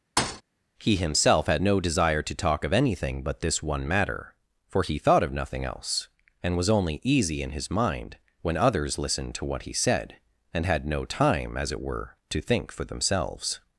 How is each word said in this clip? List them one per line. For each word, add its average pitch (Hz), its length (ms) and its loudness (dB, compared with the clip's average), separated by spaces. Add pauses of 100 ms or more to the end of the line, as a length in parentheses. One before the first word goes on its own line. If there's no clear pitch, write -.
(800)
He 104 180 4
himself 85 500 4
had 80 160 2
no 98 200 4
desire 82 420 2
to - 120 -6
talk 76 300 0
of 78 80 0
anything 87 500 0
but 71 180 -4
this 82 220 -2
one 71 240 -2
matter; 87 480 -2 (320)
for 95 160 0
he 73 160 -2
thought 160 240 6
of 69 100 -2
nothing 65 320 -4
else, - 440 -6 (340)
and 87 140 0
was 90 120 2
only 90 360 2
easy 87 380 0
in 65 80 -6
his 71 200 -6
mind 85 480 -2 (240)
when 82 140 0
others 82 420 2
listened 69 380 -4
to - 80 -6
what 67 180 -4
he - 100 -12
said, - 440 -2 (360)
and 85 140 0
had 78 180 2
no 71 200 -2
time, 69 520 0
as 71 140 -4
it 57 100 -6
were, 62 360 -6 (120)
to 80 120 -2
think - 320 0
for 71 120 -6
themselves. 62 760 -2 (180)